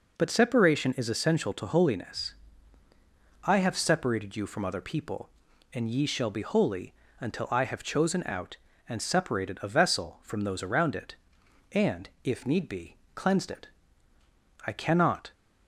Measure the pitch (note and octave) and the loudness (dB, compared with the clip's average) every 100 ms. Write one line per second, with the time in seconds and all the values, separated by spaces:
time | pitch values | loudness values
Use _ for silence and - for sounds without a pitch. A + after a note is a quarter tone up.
0 | _ - E3 - A#3+ B3+ F3 D3 C3 C3 | _ -2 0 4 4 8 6 6 0 -2
1 | A#2 A2 D#3+ E3 G#2 - G2+ D#3+ F3 F#2 | -4 0 2 2 -2 -6 0 4 4 2
2 | - - - - - - - - _ _ | -6 -8 -10 -12 -20 -20 -20 -20 _ _
3 | _ _ _ _ - G3 F#3 - - E3 | _ _ _ _ 2 4 2 0 2 2
4 | B2+ A2+ G2+ G#2+ G2+ - F#2+ F#2 - D#3 | 2 0 -2 -6 -6 -4 -4 -6 -6 -6
5 | - G2 - _ _ _ _ B2+ A2+ B2 | -6 -10 -10 _ _ _ _ -6 -2 0
6 | C#3+ - A#2 G#2+ G2+ A3 E3 F#2 - _ | -2 0 -2 -4 0 2 2 0 -8 _
7 | - _ A#2+ - A2+ B2 C3 A2+ - C#3+ | -20 _ -8 -6 -2 0 0 -4 -4 0
8 | D#3+ F#3 - F#2 F2 - _ _ - A2+ | 0 0 -4 -6 -8 -16 _ _ -8 -6
9 | - F3+ - G#2 F#2+ F#2+ G#2 B2+ F3+ - | 0 -2 0 -2 -2 -6 -2 2 2 2
10 | E2 - - G#2+ G2+ F#2+ F#2 B2+ E3 F#2+ | -4 -14 -8 -4 -2 -4 -2 0 0 -2
11 | - - _ _ _ _ _ G3+ G3 F2 | -10 -20 _ _ _ _ _ 0 0 -2
12 | F#2+ _ C#3 A2+ B2 F3 D3+ F#2+ - - | -10 _ -4 -4 0 0 0 -10 -10 -20
13 | _ - F#3+ F#3+ - - - _ _ _ | _ -4 2 2 0 -10 -14 _ _ _
14 | _ _ _ _ _ - - - - E3+ | _ _ _ _ _ -10 -8 -4 2 4
15 | E3 G2 - _ _ _ | 4 0 -8 _ _ _